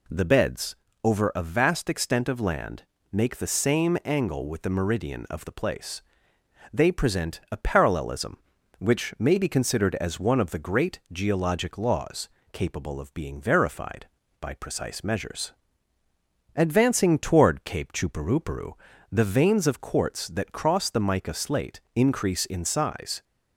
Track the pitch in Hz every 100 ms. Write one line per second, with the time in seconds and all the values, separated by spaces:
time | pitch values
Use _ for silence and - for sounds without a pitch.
0 | _ 80 87 131 71 65 - - _ _
1 | 113 104 104 - 82 95 135 170 - 160
2 | - 123 123 123 101 73 55 57 _ _
3 | _ 98 123 - 87 - 139 151 170 175
4 | 113 147 110 71 69 82 95 95 95 113
5 | 78 62 57 - - - 107 71 - -
6 | _ _ _ _ _ _ - 113 170 180
7 | 135 92 80 - _ 107 - 202 143 85
8 | 60 64 - - _ _ _ _ 104 120
9 | - - 117 190 190 135 123 120 98 -
10 | 85 78 95 131 92 87 76 104 180 -
11 | _ 87 101 98 90 90 87 - 117 85
12 | 64 - - _ _ - 87 76 73 69
13 | 69 - 71 71 69 175 92 - - -
14 | - _ _ _ 73 - - - 58 -
15 | 98 110 - - - _ _ _ _ _
16 | _ _ _ _ _ - 165 175 247 -
17 | 180 156 - 160 110 71 - 80 69 -
18 | 85 - 76 143 - 64 50 - - -
19 | _ 98 104 107 180 220 151 123 - 151
20 | 82 - - 85 - - 156 190 - 113
21 | 98 95 - 80 - 143 69 - _ -
22 | 135 - 98 92 - 92 85 147 143 -
23 | - - _ _ _